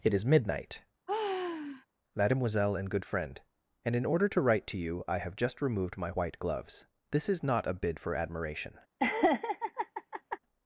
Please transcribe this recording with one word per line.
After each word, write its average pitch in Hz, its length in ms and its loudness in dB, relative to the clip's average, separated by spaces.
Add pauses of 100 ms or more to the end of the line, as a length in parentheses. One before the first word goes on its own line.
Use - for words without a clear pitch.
It 104 120 4
is 95 100 2
midnight, 110 560 2 (1300)
Mademoiselle 104 600 2
and 95 120 -2
good 98 160 0
friend, 78 360 -4 (440)
and 120 120 2
in 123 80 0
order 175 240 2
to 180 120 2
write 117 280 4
to - 80 -6
you 85 320 -2
I 90 100 0
have 92 160 -6
just - 260 0
removed 101 360 0
my 90 140 -4
white 90 320 -2
gloves. - 440 -4 (260)
(This 151 200 0
is 180 120 0
not 127 240 0
a 92 60 0
bid 92 260 -2
for 85 160 -4
admiration. 80 640 -4 (1900)